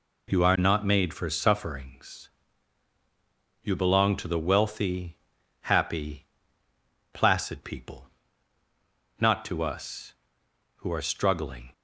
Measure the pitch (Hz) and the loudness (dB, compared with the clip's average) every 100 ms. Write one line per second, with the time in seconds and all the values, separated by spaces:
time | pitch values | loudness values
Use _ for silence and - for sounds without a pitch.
0 | _ _ - 92 90 92 92 104 101 101 | _ _ -2 2 4 4 4 2 2 0
1 | 87 - 82 - 110 104 - 69 67 - | 0 -4 -6 0 2 2 -2 -8 -12 -18
2 | - - - _ _ _ _ _ _ _ | -20 -20 -20 _ _ _ _ _ _ _
3 | _ _ _ _ _ _ - 92 92 95 | _ _ _ _ _ _ -4 0 4 4
4 | 98 98 80 82 82 98 110 - 98 90 | 4 0 -2 -2 4 4 4 -2 -4 -4
5 | 87 - _ _ _ _ - 95 - 82 | -8 -14 _ _ _ _ 2 2 2 -6
6 | 76 73 _ _ _ _ _ _ _ _ | -6 -10 _ _ _ _ _ _ _ _
7 | _ - 107 92 - 71 - 69 - 67 | _ 0 2 2 -4 -12 -10 -12 -12 -16
8 | - _ _ _ _ _ _ _ _ _ | -18 _ _ _ _ _ _ _ _ _
9 | _ _ 113 101 - 82 78 - - - | _ _ 2 2 -4 -4 -4 -4 -12 -14
10 | - _ _ _ _ _ _ _ 92 82 | -18 _ _ _ _ _ _ _ -6 -4
11 | 73 - 101 90 73 65 62 _ | -4 0 0 0 -4 -8 -16 _